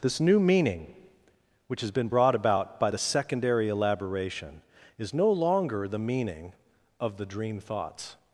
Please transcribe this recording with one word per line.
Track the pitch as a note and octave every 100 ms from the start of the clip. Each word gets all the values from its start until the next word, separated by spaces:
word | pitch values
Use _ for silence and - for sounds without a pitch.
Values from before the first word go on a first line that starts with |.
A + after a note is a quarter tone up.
This | C3 -
new | D#3+ G#3
meaning | F3+ F#3+ C#3 E2+ D#2 - - _ _ _ _ _ _
which | B2
has | A2
been | A2+ A2+
brought | B2 B2+
about | A#2+ A2 G2 F#2+ -
by | G#2+
the | G2
secondary | - C#3+ C#3 B2+ B2 A#2+ G#2+
elaboration | G#2 G#2 G2+ G2 F#2+ F#2+ - D2+ D#2 _ _ - -
is | G#2+
no | C#3+ G#3+
longer | F#3+ E3 G3 E3 G#2+ G2
the | G#2+
meaning | A2+ C3 A2 D#2 F2 - _ _ _ _
of | A#2 G2+
the |
dream | G2 G2+ A2 G#2
thoughts. | - G#2+ D#2+ - - - _